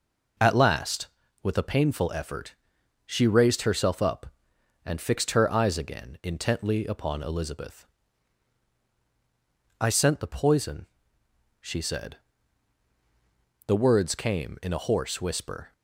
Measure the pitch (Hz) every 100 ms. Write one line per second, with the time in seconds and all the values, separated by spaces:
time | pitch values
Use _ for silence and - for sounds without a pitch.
0 | _ _ _ _ 113 113 127 73 - -
1 | - _ _ _ 98 95 - 135 151 -
2 | 87 78 - - - _ _ _ _ _
3 | - - 117 107 120 123 113 101 95 -
4 | 95 - - _ _ _ _ _ - 85
5 | - 117 - 117 110 110 110 82 71 69
6 | 62 73 90 82 - 117 104 110 107 107
7 | 78 73 71 82 76 71 - - _ _
8 | _ _ _ _ _ _ _ _ _ _
9 | _ _ _ _ _ _ _ _ 113 -
10 | 143 151 101 - 143 151 - 73 - _
11 | _ _ _ _ _ _ - 85 - 64
12 | 55 - _ _ _ _ _ _ _ _
13 | _ _ _ _ _ _ - 104 127 110
14 | 87 - 117 95 67 - 90 82 - 101
15 | 65 - 90 - - - - _